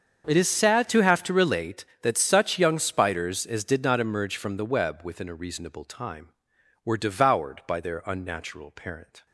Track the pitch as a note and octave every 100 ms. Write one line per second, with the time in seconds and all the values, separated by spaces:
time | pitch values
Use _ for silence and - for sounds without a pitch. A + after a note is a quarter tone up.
0 | _ _ - D#3 F3+ - G#3+ A3 A#3+ A3+
1 | F#3+ F3 - F#3 F3 F2+ E2 - - _
2 | A#2+ A#2 - F#3+ G#3+ - E3+ D#3+ - -
3 | G2+ F2 F2 F#2+ - A2+ G#2 C3+ C3 B2
4 | A2+ G#2 G2+ - G#2+ G2 G#2+ C3 F2 D2+
5 | F2 - F2+ E2 F2 E2 E2 D2 D2 -
6 | A#2+ D#2 D#2+ _ _ _ _ _ - A2
7 | G#2+ F#2+ C3+ G#2+ C#2+ D2+ - E2+ F2 E2+
8 | G2 F#2+ F2+ E2 D#2+ - D2 - F#2+ D#2+
9 | - - _